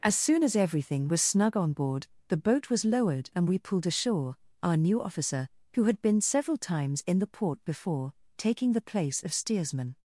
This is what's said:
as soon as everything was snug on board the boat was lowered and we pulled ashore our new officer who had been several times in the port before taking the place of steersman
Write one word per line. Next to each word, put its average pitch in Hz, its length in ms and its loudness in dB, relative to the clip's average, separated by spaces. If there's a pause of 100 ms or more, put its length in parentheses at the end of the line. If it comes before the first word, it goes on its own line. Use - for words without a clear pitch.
as 208 120 4
soon 320 280 4
as 254 120 2
everything 156 540 0
was 165 120 2
snug 208 340 2
on 170 180 0
board 139 340 -4 (220)
the 160 120 0
boat 254 300 0
was 240 120 0
lowered 214 520 0
and 175 120 2
we 185 120 0
pulled 185 260 -2
ashore 165 500 -2 (280)
our 170 140 2
new 185 240 2
officer 143 480 -4 (240)
who 240 100 2
had 214 160 2
been 214 220 2
several 294 340 0
times 143 500 -2
in 180 140 2
the 202 80 0
port 160 380 -4
before 143 480 -4 (240)
taking 240 340 0
the 226 160 -2
place 151 340 -2
of 165 120 -6
steersman 139 640 -4 (200)